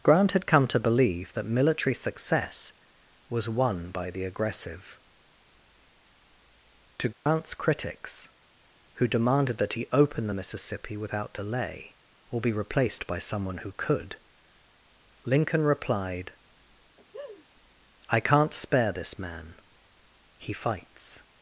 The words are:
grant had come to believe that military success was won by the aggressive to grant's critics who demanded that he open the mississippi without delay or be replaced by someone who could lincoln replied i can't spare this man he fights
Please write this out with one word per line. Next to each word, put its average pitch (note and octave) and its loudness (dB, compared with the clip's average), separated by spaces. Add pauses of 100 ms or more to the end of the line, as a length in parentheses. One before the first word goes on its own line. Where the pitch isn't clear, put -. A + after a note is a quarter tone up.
grant F#3 8
had - 0
come C#3 8
to A#2+ 2
believe A2 2
that A2 -4
military C3 0
success - -4 (560)
was A2+ -2
won A2 0
by F#2 -6
the F#2 -6
aggressive F#2 -6 (2000)
to A#2+ -2
grant's D#3 -2
critics - -4 (680)
who B2 2
demanded B2 2
that G#2 0
he A#2 -4
open C3+ 4
the G2+ -2
mississippi G2 -6
without G#2 -6
delay G#2 -6 (340)
or A#2+ -2
be A#2 2
replaced G#2+ 0
by F2+ -2
someone F#2+ -4
who F#2 -8
could - -2 (1080)
lincoln D3+ 2
replied F#2+ 0 (1800)
i A2+ 4
can't D3+ 4
spare A#2 2
this F2 -8
man E2 -10 (840)
he - -8
fights - -6 (200)